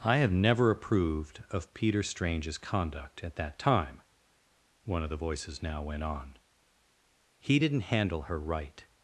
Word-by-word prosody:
"I 115 +4 +6
have 140 -8 +5
never 115 +5 +6
approved 80 -8 0
of - - -5
Peter 110 -2 +2
Strange's 80 -5 -2
conduct 75 -7 -4
at 85 -2 -8
that 80 -3 -6
time," - - +2 0.8
one 85 -2 -2
of 80 - -4
the 80 - -4
voices 80 -2 -5
now 75 -2 -5
went 75 0 -6
on. 70 -4 -6 1.0
"He 140 +1 +5
didn't 145 -3 +3
handle 95 -8 +1
her 80 +2 -5
right. 80 -1 -6
80 Hz, 155 wpm, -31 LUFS, 75-105 Hz, 1.0 s, I